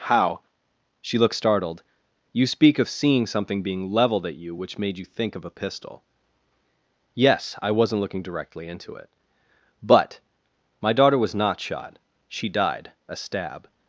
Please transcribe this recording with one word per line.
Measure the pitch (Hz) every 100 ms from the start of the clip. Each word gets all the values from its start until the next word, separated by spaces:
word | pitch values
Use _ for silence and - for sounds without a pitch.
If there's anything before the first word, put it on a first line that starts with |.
"How?" | - 120 90 82 _ _ _ _ _ _
She | - 117
looked | 113
startled. | - 113 101 87 82 _ _ _ _ _
"You | 117
speak | 127 - 151 143
of | 117
seeing | - 147 131
something | 110 107 98 98
being | 95 92 95
leveled | 107 120 104
at | 87
you | 73 85
which | 85 92 -
made | 101 92
you | 92
think | - 113 92
of | 85
a |
pistol." | - 98 - - - _ _ _ _ _ _ _ _ _ _ _
"Yes, | - 131 - - -
I | 104
wasn't | 107 113 107
looking | 98 95
directly | 92 85 73 82 82
into | 87 - -
it." | - _ _ _ _ _ _ _
"But | 107 120 80 - _ _ _ _ _ _
my | 107
daughter | 117 139 139
was | 104
not | 104 104 -
shot. | - 69 62 _ _ _ _
She | - 110
died | 101 92 60 - _ -
a | 87
stab." | - 98 85 73 _ _